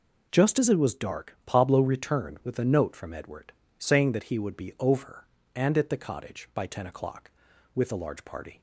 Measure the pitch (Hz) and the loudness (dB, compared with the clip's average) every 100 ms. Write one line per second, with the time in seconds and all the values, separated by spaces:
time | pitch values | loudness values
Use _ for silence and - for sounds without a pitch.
0 | _ _ _ - 214 - 247 185 135 - | _ _ _ 4 4 4 4 4 4 0
1 | 98 78 - _ - 127 131 135 135 131 | -6 -6 -10 _ 2 4 6 4 4 0
2 | - 143 78 76 123 120 120 147 104 - | -2 -4 -4 -10 -10 -4 2 4 2 -4
3 | 82 80 - 76 - _ _ _ - 143 | -12 -12 -12 -16 -18 _ _ _ 2 4
4 | 139 110 - 113 101 - 92 - 127 131 | 4 -2 -4 -4 -4 -8 -12 -2 0 0
5 | - - _ _ _ - 135 156 151 127 | -2 -20 _ _ _ -4 0 0 -2 -6
6 | - 76 - - - - 95 - 92 - | -6 -10 -12 -16 -10 -8 -8 -8 -10 -10
7 | 87 - - _ _ _ _ 127 123 101 | -12 -12 -20 _ _ _ _ -4 -4 -4
8 | 80 71 - 69 67 - | -8 -10 -12 -12 -12 -16